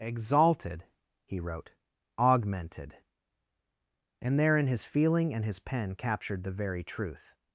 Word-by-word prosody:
"Exalted," 115 - +2 0.4
he 95 - -7
wrote, 85 -1 -9 0.5
"augmented." 95 - +1 1.2
And 135 +3 +1
therein 150 -2 +4
his 125 -4 +1
feeling 160 +1 +2
and 110 -3 -4
his 105 -4 -1
pen 100 -3 -5
captured 105 -4 -4
the 95 - -5
very 95 -3 -5
truth. - - -9
110 Hz, 120 wpm, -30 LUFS, 95-140 Hz, 1.2 s, therein